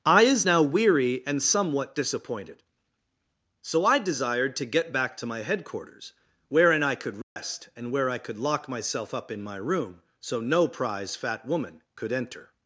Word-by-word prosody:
I 205 +2 +9
is 245 -4 +5
now 170 -3 +6
weary 140 - +3
and 140 -1 -1
somewhat 140 -3 +2
disappointed, - - -5 1.0
so 160 +4 0
I 285 - +6
desired 130 - -1
to 140 - -2
get 165 +4 -1
back 130 -1 -1
to 120 - -8
my 115 -1 -6
headquarters, 110 - -6 0.4
wherein 160 0 +6
I 140 -3 +2
could - - -8
rest - - -9
and 120 +1 -9
where 135 -2 +1
I 125 - -3
could 110 - -10
lock 150 +3 -2
myself 120 -4 -4
up - - -7
in 105 - -7
my 100 -1 -10
room, 110 - -4 0.2
so - - -4
no 160 +8 +2
prize 100 -7 -5
fat - - -5
woman - - -4
could - - -7
enter. - - -6
140 Hz, 175 wpm, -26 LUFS, 120-165 Hz, 1.0 s, I